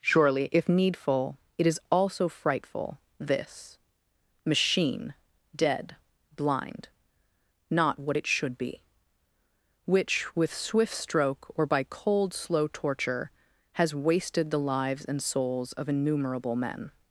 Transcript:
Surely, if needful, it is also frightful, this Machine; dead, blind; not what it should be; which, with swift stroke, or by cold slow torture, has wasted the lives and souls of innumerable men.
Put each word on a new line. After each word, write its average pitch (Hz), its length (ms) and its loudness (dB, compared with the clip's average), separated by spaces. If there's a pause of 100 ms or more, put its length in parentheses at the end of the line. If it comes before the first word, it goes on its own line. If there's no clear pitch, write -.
Surely, 139 500 4
if 170 160 4
needful, 151 680 0 (200)
it 170 100 4
is 160 120 2 (120)
also 185 360 2
frightful, - 720 -4 (200)
this - 580 -4 (640)
Machine; - 720 0 (420)
dead, 147 400 0 (400)
blind; - 540 -4 (800)
not 165 320 2
what 143 180 -2
it - 120 0
should 127 300 -2
be; - 260 -8 (1040)
which, - 500 0
with 165 180 2
swift - 400 0
stroke, - 640 -2
or 156 80 2
by 143 180 2
cold 202 520 0
slow 151 320 0
torture, 131 640 -4 (420)
has 160 220 2
wasted 160 560 0
the 151 80 0
lives 135 460 -2
and 143 180 -4
souls 127 500 -2
of 135 160 -6
innumerable 139 680 0
men. 123 360 -4 (200)